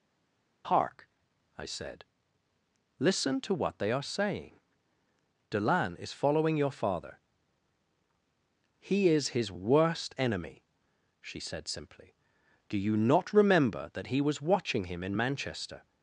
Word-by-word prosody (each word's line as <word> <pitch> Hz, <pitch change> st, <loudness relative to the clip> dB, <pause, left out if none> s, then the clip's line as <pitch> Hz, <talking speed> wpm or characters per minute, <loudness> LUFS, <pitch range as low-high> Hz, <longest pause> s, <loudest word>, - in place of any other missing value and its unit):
"Hark!" -, -, +1 dB, 0.5 s
I -, -, -10 dB
said. -, -, -9 dB, 0.9 s
"Listen 270 Hz, -, +2 dB
to 200 Hz, -, -1 dB
what -, -, -3 dB
they 100 Hz, -, -1 dB
are 135 Hz, +3 st, 0 dB
saying! 200 Hz, +3 st, -4 dB, 0.9 s
Delanne 85 Hz, -, +1 dB
is -, -, -9 dB
following 155 Hz, +3 st, +2 dB
your 140 Hz, -2 st, +1 dB
father!" 90 Hz, -, -4 dB, 1.6 s
"He 190 Hz, -1 st, +3 dB
is 150 Hz, -4 st, +3 dB
his 120 Hz, -6 st, -2 dB
worst 145 Hz, -, +2 dB
enemy," 115 Hz, -10 st, -3 dB, 0.6 s
she -, -, -11 dB
said -, -, -8 dB
simply. -, -, -9 dB, 0.5 s
"Do 105 Hz, -, -3 dB
you 105 Hz, +2 st, 0 dB
not 140 Hz, -, +4 dB
remember 190 Hz, -, +5 dB
that 95 Hz, -, -8 dB
he 130 Hz, +3 st, 0 dB
was 145 Hz, 0 st, 0 dB
watching 170 Hz, -, +1 dB
him 90 Hz, 0 st, -8 dB
in 100 Hz, +2 st, -4 dB
Manchester?" 135 Hz, +5 st, -4 dB
140 Hz, 125 wpm, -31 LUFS, 105-165 Hz, 1.6 s, remember